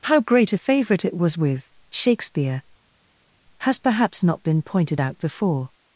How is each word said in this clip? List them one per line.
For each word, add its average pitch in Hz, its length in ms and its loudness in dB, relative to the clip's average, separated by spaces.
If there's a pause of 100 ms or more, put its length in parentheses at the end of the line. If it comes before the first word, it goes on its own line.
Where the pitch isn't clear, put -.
How 302 140 4
great 240 320 2
a 202 60 0
favourite 226 480 0
it 180 140 -4
was 170 200 0
with" 139 360 -4 (180)
Shakespeare," 139 720 -2 (1000)
has 254 180 0
perhaps 226 420 0
not 170 220 0
been 160 180 2
pointed 156 400 -2
out 135 180 -2
before. 151 540 -4 (240)